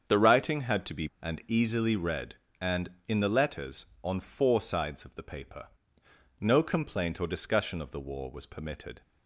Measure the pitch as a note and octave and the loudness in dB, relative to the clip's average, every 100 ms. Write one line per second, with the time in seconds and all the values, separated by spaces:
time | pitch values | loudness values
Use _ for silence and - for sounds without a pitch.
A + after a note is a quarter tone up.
0 | _ G#2 A2 B2 - D3+ B2 G#2 - C#2+ | _ 6 8 6 4 -4 0 -2 -2 -4
1 | D2+ _ E2 D#2+ - A2+ A#2 A#2 A2+ G#2+ | -6 _ -8 -8 0 0 2 0 0 0
2 | E2+ D2+ B1 - _ _ F#2 F2+ F2 - | 0 -4 -8 -16 _ _ -2 -2 -4 -10
3 | - G#2+ G2+ A#2 C#3+ - C2+ C2 - - | -2 0 2 2 2 -2 -8 -10 -12 -8
4 | F2 F#2 - - C3+ A2+ - F2 D2+ D2 | -4 -4 -6 2 4 4 2 -2 -2 -6
5 | C#2 - - D2+ C#2 - - _ _ _ | -14 -14 -12 -12 -12 -16 -18 _ _ _
6 | _ _ _ _ G#2 C3+ E3 E3+ D3+ G2 | _ _ _ _ 4 4 4 -2 -2 -2
7 | F2 D#2+ F2 E2 - A2 - E2+ C#2+ C#2+ | -2 -2 -4 -2 0 0 0 -6 -6 -8
8 | C2+ C2+ C2 C#2+ - - D#2 D2 - A#1+ | -8 -8 -8 -10 -12 -10 -10 -10 -12 -16
9 | _ _ | _ _